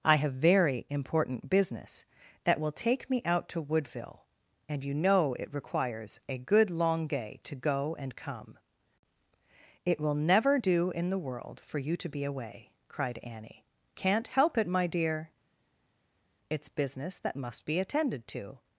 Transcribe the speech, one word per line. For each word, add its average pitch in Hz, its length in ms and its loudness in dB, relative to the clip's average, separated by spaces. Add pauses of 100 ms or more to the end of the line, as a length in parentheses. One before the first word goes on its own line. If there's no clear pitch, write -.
I 156 120 8
have 143 180 0
very 156 560 4
important 143 600 -2
business - 560 0 (380)
that - 160 2
will 151 120 0
take 240 360 -2
me 254 160 0
out 175 260 0
to 170 120 -2
Woodville, 143 640 -2 (440)
and 143 160 -4
you 139 120 -4
know 165 420 4
it - 160 -8
requires 127 720 -4
a 131 120 -6
good 196 320 4
long 165 340 0
day 120 380 -4
to - 120 -6
go 139 440 -2
and 135 160 -6
come." 120 420 -10 (1300)
"It 175 140 2
will 151 160 0
never 202 420 4
do 180 360 2
in 175 180 -2
the 190 100 0
world 127 460 -8
for - 140 -6
you 147 180 -2
to - 120 -6
be 143 140 -4
away," 139 480 -6 (160)
cried 127 380 -4
Annie. 113 400 -12 (320)
"Can't 202 320 0
help 302 280 4
it, 202 120 2
my 180 180 2
dear; 160 440 -2 (1200)
it's 151 180 -4
business 139 520 -4
that - 180 -4
must 120 280 -6
be 156 140 0
attended 190 480 -2
to." 107 320 -6 (180)